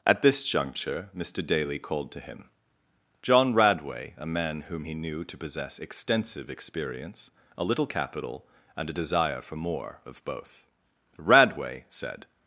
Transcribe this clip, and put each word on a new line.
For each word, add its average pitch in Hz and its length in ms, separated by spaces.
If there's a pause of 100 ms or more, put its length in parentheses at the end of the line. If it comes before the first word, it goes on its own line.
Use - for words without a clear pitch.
At 101 200
this 139 180
juncture 71 720
Mister 87 300
Daly 76 340
called 71 340
to - 80
him - 260 (760)
John 127 320
Radway, 80 640
a 76 100
man 80 420
whom 80 160
he 80 100
knew 80 300
to - 140
possess 73 420
extensive 82 720
experience, 67 800 (260)
a 90 60
little 120 240
capital, 69 580 (300)
and 78 160
a 80 80
desire 78 420
for - 140
more 78 500
of 65 180
both. - 420 (520)
"Radway," 67 720
said - 380 (180)